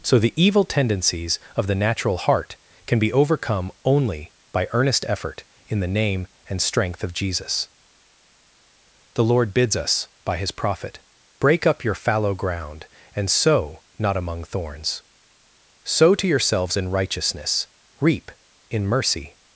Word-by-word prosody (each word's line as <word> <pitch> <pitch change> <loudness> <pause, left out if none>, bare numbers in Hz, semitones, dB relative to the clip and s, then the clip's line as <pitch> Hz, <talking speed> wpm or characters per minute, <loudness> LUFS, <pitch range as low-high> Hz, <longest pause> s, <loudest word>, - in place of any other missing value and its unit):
So 130 - +5
the 115 0 +2
evil 200 +5 +5
tendencies 95 - +1 0.2
of 115 -4 -1
the 100 - +1
natural 105 +3 0
heart - - 0 0.3
can 120 - +2
be 110 0 +1
overcome 125 - +1
only 125 - +1 0.2
by - - -1
earnest 125 +1 +3
effort - - -5 0.2
in 110 - -2
the 90 - -2
name 95 -1 -1 0.2
and 95 -2 -3
strength 90 -2 0
of 85 - -5
Jesus. 95 0 -2 1.4
The 120 - +2
Lord 120 -2 +2
bids 125 -1 +3
us - - +1 0.2
by - - -2
His - - -3
prophet, - - -5 0.4
"Break 160 +5 +4
up 155 -2 +2
your 105 -5 -1
fallow 105 +2 0
ground, 85 -5 -6 0.3
and 100 -1 -2
sow - - +3 0.2
not 100 -2 0
among 85 -2 -6
thorns." 80 -3 -5 0.8
"Sow 165 +5 +6
to 195 - -1
yourselves 100 - +2
in 95 -2 -2
righteousness; 95 0 0 0.3
reap - - +1 0.4
in 105 -3 -2
mercy. 130 +5 0
105 Hz, 145 wpm, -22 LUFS, 90-125 Hz, 1.4 s, Sow